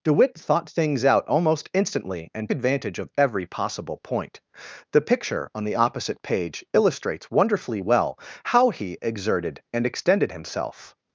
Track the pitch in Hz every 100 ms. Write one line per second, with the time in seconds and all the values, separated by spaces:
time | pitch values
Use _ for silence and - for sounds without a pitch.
0 | - - 254 - - 160 - - 156 139
1 | 131 107 - 139 165 156 - 190 202 127
2 | - 90 80 - 107 160 123 139 113 92
3 | 87 - 139 104 90 - 104 - 80 76
4 | - 117 80 - _ - - - _ 151
5 | 147 254 - 92 71 107 107 101 120 120
6 | - 87 - 107 87 - - 214 208 -
7 | 95 80 - 127 220 208 - 107 92 117
8 | 78 - - - - 240 254 165 95 87
9 | 117 110 98 92 85 71 _ 117 120 -
10 | - 196 127 85 76 95 57 - - _
11 | _